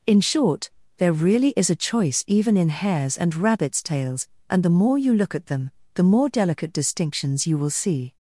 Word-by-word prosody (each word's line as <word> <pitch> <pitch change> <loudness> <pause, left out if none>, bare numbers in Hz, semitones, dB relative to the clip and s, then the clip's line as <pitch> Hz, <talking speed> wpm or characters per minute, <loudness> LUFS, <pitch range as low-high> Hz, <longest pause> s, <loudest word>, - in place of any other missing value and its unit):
In 210 -2 +6
short, 245 - 0 0.3
there 180 -2 +2
really 215 - +2
is 185 - +2
a 175 - +2
choice 165 - 0
even 210 +1 +3
in 170 -3 +2
hares' 150 -4 -2
and 170 -2 -1
rabbits' 175 -6 0
tails, 130 -5 -4 0.2
and 185 -1 +2
the 180 - +2
more 205 +11 +4
you 265 -3 +2
look 205 -7 0
at 150 - -7
them, 135 -2 -5 0.2
the 180 - 0
more 220 +10 +5
delicate 170 - -2
distinctions 145 -2 -2
you 160 -2 0
will 145 0 -2
see. 145 -6 -2
175 Hz, 195 wpm, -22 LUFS, 150-210 Hz, 0.3 s, In